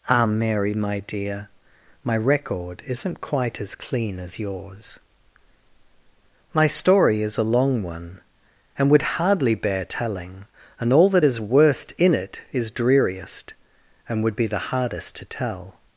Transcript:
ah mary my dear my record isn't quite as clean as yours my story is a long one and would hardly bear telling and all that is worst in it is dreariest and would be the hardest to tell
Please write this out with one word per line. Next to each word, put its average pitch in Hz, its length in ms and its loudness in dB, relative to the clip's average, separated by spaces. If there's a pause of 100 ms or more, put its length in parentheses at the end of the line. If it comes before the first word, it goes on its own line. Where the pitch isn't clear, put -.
ah 120 160 4
mary 107 480 0
my 104 280 -4
dear 101 480 -8 (540)
my 117 140 0
record 110 720 -2
isn't 147 340 -6
quite 123 400 -4
as 101 140 -6
clean 110 440 -4
as 90 200 -8
yours 95 600 -10 (1500)
my 156 140 4
story 147 540 4
is 107 160 -2
a 117 60 0
long 120 400 2
one 85 360 -10 (580)
and 139 120 2
would 143 140 8
hardly 165 520 0
bear 95 300 -2
telling 95 600 -8 (340)
and 120 120 2
all 165 200 6
that 185 120 4
is 123 180 2
worst 135 580 2
in 175 160 4
it 95 280 -4 (100)
is 117 180 -2
dreariest 117 840 0 (540)
and 110 160 -2
would 107 120 0
be 117 100 0
the 104 120 -4 (120)
hardest 127 460 -4
to - 100 -12
tell 101 540 -8 (160)